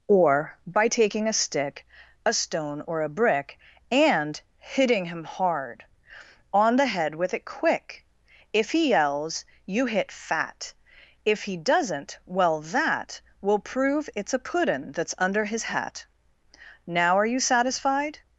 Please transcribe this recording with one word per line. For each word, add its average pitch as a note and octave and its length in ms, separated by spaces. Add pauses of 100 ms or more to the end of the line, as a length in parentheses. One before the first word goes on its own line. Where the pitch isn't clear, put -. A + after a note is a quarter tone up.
Or D#3 580
by G#3 220
taking A3 400
a A3 60
stick, - 520 (400)
A A3 80
stone D3+ 540
or D#3+ 160
a D#3 60
brick, D3+ 500 (320)
And F3 500 (160)
hitting A#3 480
him E3+ 200
hard D3+ 600 (680)
on A3 260
the C#4 100
head E3+ 260
with F3+ 220
it - 100
quick. - 580 (480)
If G#3+ 200
he D#4+ 180
yells, D#3 560 (200)
you A#3 220
hit A3 220
fat, - 600 (540)
If G#3+ 180
he F#3+ 140
doesn't, F3+ 680
well F3 360
that F3 580 (220)
Will G#3 180
prove C#4 560
it's G3+ 160
a B3+ 80
Puddin' D#3+ 540
that's E3 240
under G3 260
his A3 200
hat.' - 420 (800)
'Now F3 320
are G#3 80
you B3 160
satisfied?' C4+ 800 (180)